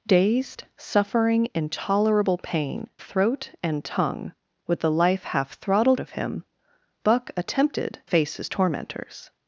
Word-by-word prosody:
Dazed, 215 +7 +3
suffering 230 +3 +2
intolerable 195 +5 +1
pain 155 -5 -4
throat 205 +8 -1
and 155 -3 -2
tongue, - - -2 0.3
with 175 - 0
the 160 - +2
life 175 +4 +3
half 135 -2 -2
throttled 225 +7 +3
of - - -9
him, - - -5 0.6
Buck 240 +3 +3
attempted 275 +11 -1
face 160 -4 +1
his - - -6
tormentors. 185 -6 -3
195 Hz, 120 wpm, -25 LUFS, 165-225 Hz, 0.6 s, Dazed